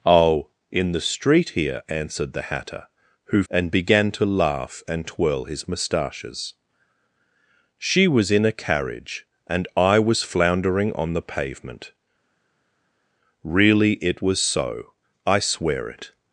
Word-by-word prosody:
"Oh, 80 -3 +5 0.2
in 90 -1 -1
the 80 - -2
street 165 - +3
here," 85 - -3
answered 80 -1 -5
the - - -5
hatter, - - -8 0.4
who 105 -2 +2
and 90 -1 0
began 105 +4 +3
to 105 - 0
laugh 75 -10 -1
and 80 0 -5
twirl 65 - -2
his - - -8
moustaches. - - -4 1.2
"She 185 +4 +4
was 115 - +3
in 105 +1 +4
a 110 - +3
carriage - - -4 0.2
and 90 +2 -2
I 95 +4 +5
was 110 +1 +3
floundering 95 +4 +1
on 80 +1 -4
the 85 - -2
pavement. 65 -2 -9 1.5
Really 105 +5 +5
it 90 +1 -2
was 95 0 +1
so, - - -1 0.3
I - - +4
swear - - -1
it! - - -15
90 Hz, 130 wpm, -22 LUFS, 80-105 Hz, 1.5 s, Oh